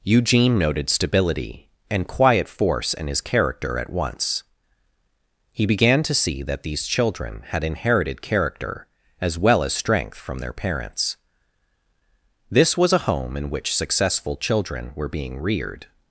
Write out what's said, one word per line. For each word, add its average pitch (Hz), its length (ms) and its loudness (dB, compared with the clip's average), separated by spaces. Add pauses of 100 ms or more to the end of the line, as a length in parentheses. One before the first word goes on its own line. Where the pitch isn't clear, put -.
Eugene 120 540 4
noted 73 320 0
stability 80 800 0 (200)
and 98 180 -2
quiet 123 400 4
force 78 460 0
in 78 140 -6
his 71 140 -2
character 65 560 0
at 60 120 -4
once. - 540 -4 (1080)
He 110 140 0
began 117 380 4
to 151 100 -2
see 71 300 0
that 69 200 -4
these 76 240 -6
children 65 600 -2
had 80 160 -4
inherited 80 580 0
character - 640 -2 (320)
as 85 180 -2
well 98 260 4
as 69 100 -2
strength 73 440 -2
from 65 220 -8
their 64 140 -8
parents. 67 640 -4 (1300)
This 131 260 4
was 175 160 4
a 185 80 4
home 67 380 -2
in 73 120 -4
which 71 260 -4
successful - 600 0
children 67 600 -2
were 76 120 -4
being 67 320 -6
reared. 71 460 -4 (260)